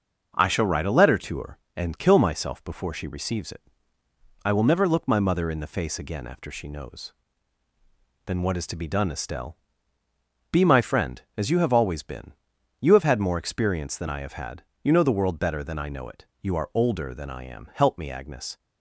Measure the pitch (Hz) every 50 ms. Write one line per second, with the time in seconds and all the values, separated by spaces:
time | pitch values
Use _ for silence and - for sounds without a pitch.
0 | _ _ _ _ _ _ - - 87 95 - - 113 98 82 76 80 95 110 151
1 | 196 170 117 90 - - 82 67 - - - _ _ _ _ - 87 85 - _
2 | - 180 196 185 110 82 76 - - 73 62 - _ - 80 - - 87 80 -
3 | - 73 - - - - 113 107 82 - - - _ _ _ _ _ _ _ _
4 | _ _ _ _ _ - _ _ _ 104 101 104 110 127 165 175 196 175 160 170
5 | _ - 113 104 101 95 90 85 85 82 80 78 76 - - 98 85 82 - -
6 | 78 69 82 71 60 60 65 _ - 73 - - - 76 73 73 67 60 - -
7 | - - _ _ _ _ _ _ _ _ _ _ _ _ _ _ _ _ _ _
8 | _ _ _ _ _ - 92 90 87 92 92 90 85 - - 80 82 76 82 101
9 | 104 87 71 - - - 80 64 60 - - _ _ _ _ _ _ _ _ _
10 | _ _ _ _ _ _ _ _ _ _ - 175 185 175 139 123 113 - - 123
11 | 85 65 64 - _ _ _ - 104 110 165 180 175 135 123 117 117 95 85 80
12 | - - 71 55 - - - _ _ _ _ _ _ _ _ _ - 151 202 208
13 | 165 156 131 107 101 90 87 85 - - - - 113 104 92 80 73 69 - -
14 | 82 73 71 71 69 67 - - 65 58 62 - _ _ _ _ _ 139 156 175
15 | 165 139 110 98 98 95 85 76 92 85 76 73 71 82 80 76 73 73 71 67
16 | 64 57 - - - _ _ _ - 98 90 80 76 - _ 117 120 123 107 -
17 | 73 65 62 64 71 69 65 64 64 64 60 53 55 - - - 143 135 - -
18 | 80 69 64 65 67 71 69 65 - - - _ _ _ _ _